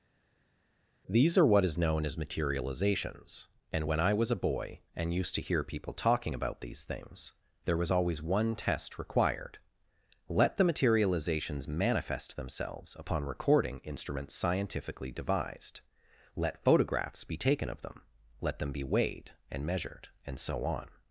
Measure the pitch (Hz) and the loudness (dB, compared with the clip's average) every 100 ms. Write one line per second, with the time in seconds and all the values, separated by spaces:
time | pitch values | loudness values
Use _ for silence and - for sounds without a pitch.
0 | _ _ _ _ _ _ _ _ _ _ | _ _ _ _ _ _ _ _ _ _
1 | - 107 156 185 143 101 92 80 82 78 | 0 4 6 6 8 6 4 2 2 2
2 | 76 76 78 - 73 67 65 64 101 98 | 0 -2 -4 -2 -2 -2 -2 0 0 0
3 | 60 50 - - - _ _ 80 78 78 | -4 -8 -6 -6 -8 _ _ -2 0 2
4 | 90 107 113 95 87 64 52 - _ - | 2 2 2 2 0 0 -4 -10 _ -4
5 | 82 87 90 - - 82 71 76 - - | -2 0 0 -2 0 0 0 -6 -6 -2
6 | 117 120 - 95 117 - - - - 58 | 2 2 0 -4 -4 -6 -8 -6 -6 -8
7 | - - - _ _ _ - 82 85 92 | -6 -6 -6 _ _ _ -2 2 4 4
8 | 87 76 78 98 113 110 - 73 - - | 2 0 0 0 0 0 -2 -2 -4 -8
9 | - 127 90 52 - - _ _ _ _ | -2 2 2 0 -10 -14 _ _ _ _
10 | _ _ _ 85 120 - 180 156 123 113 | _ _ _ 2 2 4 2 4 4 4
11 | 101 87 80 78 - 71 73 76 104 107 | 4 2 2 0 -2 -4 -2 0 2 0
12 | - 67 - - 64 - 50 50 - - | -2 -4 -2 -4 -4 -4 -4 -8 -10 -10
13 | - 80 71 65 - 143 65 65 78 71 | -2 -2 -2 -2 2 2 2 -6 -8 -6
14 | - 69 69 - 90 92 101 - - - | -4 -4 -2 0 2 0 -2 -4 -6 -6
15 | 65 - - 95 - - - - _ _ | -6 -4 -2 -2 -2 -8 -10 -10 _ _
16 | _ _ _ - 82 - - 156 101 60 | _ _ _ -2 -2 2 4 4 4 0
17 | 50 - - 82 131 147 67 - - - | -2 -6 -4 -2 0 0 -2 -6 -10 -14
18 | _ _ - - 76 - 73 69 67 104 | _ _ -20 -4 -4 -2 -4 -2 0 0
19 | 78 50 - - _ 69 76 92 - - | 0 -4 -16 -20 _ -4 -2 -2 -4 -10
20 | - _ - 65 - 65 69 71 - - | -20 _ -8 -2 -2 0 -2 -4 -6 -20
21 | _ | _